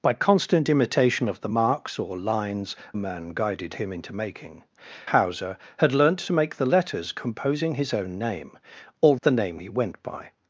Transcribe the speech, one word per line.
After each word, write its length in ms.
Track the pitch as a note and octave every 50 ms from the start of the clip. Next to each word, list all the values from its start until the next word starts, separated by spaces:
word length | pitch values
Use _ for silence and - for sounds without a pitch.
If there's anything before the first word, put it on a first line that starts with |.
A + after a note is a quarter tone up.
| -
By 120 | C3 B2
constant 520 | - - - G3+ F#3 - - F#3 E3 D3
imitation 600 | D3+ D3+ C#3 B2 - - C#3+ B2+ B2+ - - B2+ G#2+
of 120 | F#2 -
the 120 | - G#2+
marks 480 | A2+ A#2 A2+ A#2 C#3 D3+ _ - - -
or 180 | G2 F2+ F#2
lines 600 | F2+ F#2 G#2+ A2+ A2 G#2 G2+ G2+ G2+ G2 F#2+ - - - - -
"man" 340 | G#2 G2 F#2+ F2+ E2+ E2 E2+ E2
guided 420 | A#2+ A2 G#2+ G2 F2+ F#2 D#2+ -
him 180 | - G#2+ F#2+ F#2+
into 180 | F2 E2 -
making, 540 | G2 G2+ A2 G#2 - - - D#2+ D#2 D2 _ _ _ _ - - - - -
Hauser 520 | - - B2+ G2 F2+ F2 - F#2+ F#2 F#2+ - - - -
had 180 | - D#3 C#3 C3
learnt 240 | C#3 D3 D#3 F#3 F3+
to 140 | - - F3+
make 240 | D#3 D#3 D#3+ -
the 80 | - C3+
letters 460 | B2+ D#3+ F#3 F3+ - - F2+ E2+ -
composing 640 | - - - B2 A2 - - C3+ D3 D3 D#3+ D#3+ C#3+
his 180 | B2 C#3+ C3
own 280 | - G#2+ F#2 F#2 F2+ F#2+
name, 360 | A2+ A#2 G2+ D#2+ C#2 - - - _ - - - - - _ _
or 140 | - D3+ C#3 B2
the 100 | - D3
name 300 | C3 A#2 G#2 F2+ E2 D#2+
he 80 | F2+ G2+
went 340 | F#2+ B2 A#2+ - - _ -
by. 280 | - D#2 C#2+ - - _ _ _